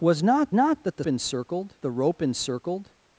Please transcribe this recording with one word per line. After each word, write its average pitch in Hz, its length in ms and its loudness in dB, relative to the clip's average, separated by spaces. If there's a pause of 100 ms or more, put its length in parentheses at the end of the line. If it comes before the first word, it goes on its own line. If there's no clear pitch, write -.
Was 165 220 4
not 262 320 2
not 285 300 2
that 180 140 -4
the - 80 -6
encircled 147 760 -4
the 135 100 -4
rope 135 300 0
encircled 151 680 -4 (280)